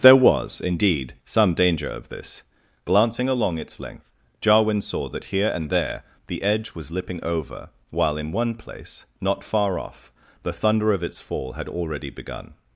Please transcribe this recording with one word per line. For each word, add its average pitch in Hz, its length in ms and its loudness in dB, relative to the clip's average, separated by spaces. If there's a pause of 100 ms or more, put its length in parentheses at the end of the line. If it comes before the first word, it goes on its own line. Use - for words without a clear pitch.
There 131 140 10
was, 78 440 4
indeed, 85 540 0 (120)
some 104 280 2
danger 82 340 2
of 57 220 -10
this. - 320 -8 (440)
Glancing 113 440 2
along 107 300 0
its - 200 -10
length, 57 260 -12 (360)
Jarwin 107 400 4
saw 76 280 -4
that 69 160 -8
here 98 240 0
and 80 200 -4
there 69 340 -2 (220)
the - 160 -6
edge 110 320 -2
was 76 160 -8
lipping 90 340 -6
over, 69 460 -4 (220)
while 78 260 0
in 76 140 -6
one 117 240 -2
place, - 500 -12 (140)
not 95 240 -2
far 101 340 0
off, - 340 -10 (300)
the 87 120 -4
thunder 107 380 2
of 90 120 0
its - 180 -6
fall 67 320 -6
had 78 160 -6
already 76 400 -4
begun. 58 460 -12 (200)